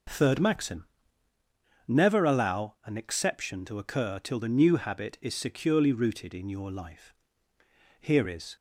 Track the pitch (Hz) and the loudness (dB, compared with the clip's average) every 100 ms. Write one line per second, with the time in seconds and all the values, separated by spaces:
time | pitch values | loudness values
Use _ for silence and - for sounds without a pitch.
0 | - - 143 135 214 208 - 85 - _ | -14 2 2 4 2 0 -6 -10 -14 _
1 | _ _ _ _ _ _ _ _ - 127 | _ _ _ _ _ _ _ _ 0 4
2 | 196 208 160 135 101 92 107 _ - 107 | 6 6 4 4 2 0 -6 _ -10 -10
3 | - - 190 - - 95 92 104 - 143 | -6 -2 -2 -4 -10 -8 -8 -10 -6 -4
4 | 110 95 - 123 113 123 165 170 - 98 | -4 -6 -6 -6 -2 4 6 4 0 -6
5 | 107 - 135 - - - 160 156 147 117 | -8 -8 -8 -6 -8 -4 0 4 4 2
6 | 120 - 87 90 98 98 98 95 82 78 | 0 -2 -12 -10 -8 -8 -8 -10 -12 -16
7 | - _ _ _ _ _ _ _ _ _ | -20 _ _ _ _ _ _ _ _ _
8 | - 147 95 85 - - | 2 2 2 -6 -12 -16